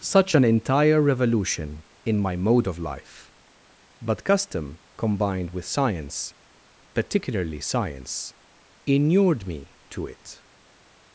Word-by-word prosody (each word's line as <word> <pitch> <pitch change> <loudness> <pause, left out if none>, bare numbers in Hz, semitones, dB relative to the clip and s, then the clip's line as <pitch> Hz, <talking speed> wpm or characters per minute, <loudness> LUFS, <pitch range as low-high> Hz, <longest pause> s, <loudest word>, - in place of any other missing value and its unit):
Such 195 -3 +4
an 135 -5 +7
entire 140 +7 +4
revolution 110 - 0 0.2
in 110 -2 +1
my 95 -3 -1
mode 115 +3 +3
of 85 -2 -5
life! 70 -4 -10 0.7
But 110 -1 -3
custom, 85 - -1 0.2
combined 100 -5 -1
with 90 -1 -8
science 95 - -2 0.6
particularly 80 -5 -2
science 70 -2 -4 0.5
inured 150 - +3
me 75 -6 -10
to - - -7
it. - - -15
105 Hz, 110 wpm, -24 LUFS, 85-140 Hz, 0.7 s, an